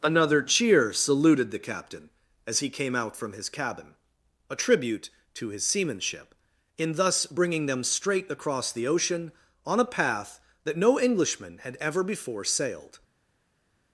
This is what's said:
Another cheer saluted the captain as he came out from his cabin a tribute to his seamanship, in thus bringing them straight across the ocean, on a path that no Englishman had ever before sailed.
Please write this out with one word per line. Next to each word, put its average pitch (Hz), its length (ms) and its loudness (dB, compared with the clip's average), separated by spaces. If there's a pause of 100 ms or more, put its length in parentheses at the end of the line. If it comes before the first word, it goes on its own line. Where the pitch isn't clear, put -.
Another 156 380 4
cheer 156 520 4
saluted 139 580 4
the 101 80 -8
captain 82 500 -12 (380)
as 113 120 0
he 143 100 -2
came 131 260 -4
out 117 200 -4
from 110 180 -10
his 107 160 -10
cabin - 460 -8 (540)
a - 60 -8
tribute 127 540 2 (260)
to 117 140 -8
his 101 160 -6
seamanship, 117 680 -4 (420)
in 160 160 -2
thus 180 320 2
bringing 160 420 0
them 131 160 -2
straight 190 460 -2
across 139 420 -4
the 120 160 -4
ocean, 170 440 0 (340)
on 180 140 0
a 247 60 4
path 123 540 -2 (260)
that 151 100 -2
no 214 240 4
Englishman 156 600 0
had 127 200 -10
ever 156 240 0
before 131 400 -6
sailed. 104 560 -4 (960)